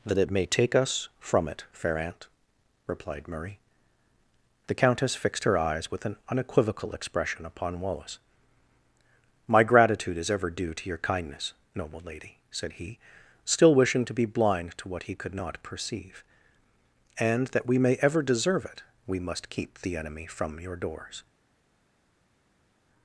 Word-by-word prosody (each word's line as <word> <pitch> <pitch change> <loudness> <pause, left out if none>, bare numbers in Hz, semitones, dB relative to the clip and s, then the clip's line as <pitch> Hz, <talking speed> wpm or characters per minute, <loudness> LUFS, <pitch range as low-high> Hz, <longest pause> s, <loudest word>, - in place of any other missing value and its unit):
"That 100 -4 -1
it 95 - +3
may 95 -3 +1
take 120 0 +3
us 130 0 +2
from - - +1
it, - - -10
fair 85 -1 -2
aunt," 85 +2 -7 0.6
replied 70 0 -8
Murray. 85 +4 -10 1.1
The - - -2
countess 125 0 +3
fixed - - -2
her - - +4
eyes 80 0 -2
with 95 - -7
an 105 -3 -4
unequivocal 125 -3 0
expression - - -4
upon 90 0 -7
Wallace. 95 0 -6 1.3
"My 110 0 +8
gratitude 110 -6 +6
is 85 +4 -2
ever 100 -4 0
due 85 -1 -5
to 85 - -8
your 85 - -4
kindness, 85 -8 -3 0.2
noble 80 +2 -9
lady," 80 -3 -15
said - - -6
he, - - -12 0.5
still 165 - +8
wishing 130 -1 +5
to - - -8
be 120 - +2
blind 100 -7 +1
to 100 - -10
what 90 -3 -8
he - - -7
could - - -9
not - - -7
perceive, 95 0 -8 0.9
"and 115 +3 +1
that - - -1
we 125 +1 +4
may 130 0 +4
ever 155 +3 +4
deserve 135 +7 +2
it, - - -14 0.2
we 95 0 -3
must 85 -2 -6
keep - - -8
the 90 -3 -4
enemy 80 0 -9
from 80 -2 -7
your 90 +1 -9
doors." 85 - -9
95 Hz, 155 wpm, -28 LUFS, 85-120 Hz, 1.3 s, My